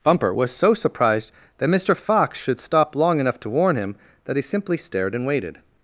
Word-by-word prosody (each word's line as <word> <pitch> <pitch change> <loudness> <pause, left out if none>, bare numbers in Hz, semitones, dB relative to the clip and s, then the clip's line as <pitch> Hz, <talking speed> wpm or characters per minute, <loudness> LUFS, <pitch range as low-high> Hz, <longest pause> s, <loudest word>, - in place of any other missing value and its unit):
Bumper 160 +3 +3
was 125 -1 0
so 125 - +4
surprised 110 - 0 0.3
that - - -1
Mister 190 +2 +3
Fox 210 +4 +1
should 130 -2 -3
stop 155 -3 +2
long 160 +1 +3
enough 125 -3 0
to 110 - -8
warn 170 - +2
him 100 -2 -6 0.3
that - - -4
he - - +1
simply 185 0 -3
stared 95 -5 -4
and 120 +2 -3
waited. 140 -2 -3
145 Hz, 205 wpm, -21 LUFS, 120-175 Hz, 0.3 s, so